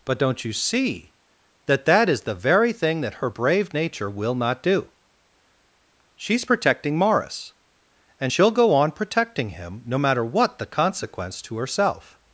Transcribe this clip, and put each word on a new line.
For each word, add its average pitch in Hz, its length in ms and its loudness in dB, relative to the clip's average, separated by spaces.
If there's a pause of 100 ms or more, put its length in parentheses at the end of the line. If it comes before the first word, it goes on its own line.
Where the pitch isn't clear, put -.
"But 127 140 -2
don't 131 240 0
you 110 100 -6
see 220 600 -4 (500)
that 135 200 0
that 196 240 6
is 131 120 2
the 110 140 -4
very 180 380 2
thing 160 280 0
that 113 140 -4
her 127 140 -4
brave 147 460 0
nature 147 360 -4
will 104 260 -2
not 123 280 -2
do? 180 280 0 (1200)
She's 240 300 -2
protecting 147 540 0
Morris; 185 560 0 (680)
and 131 140 -2
she'll 202 200 4
go 220 220 4
on 147 200 4
protecting 214 580 -4
him, 90 340 -12
no 123 140 -2
matter 131 260 0
what 190 340 -2
the 104 80 -8
consequence 95 760 -4
to 110 140 -10
herself." 131 640 -4 (140)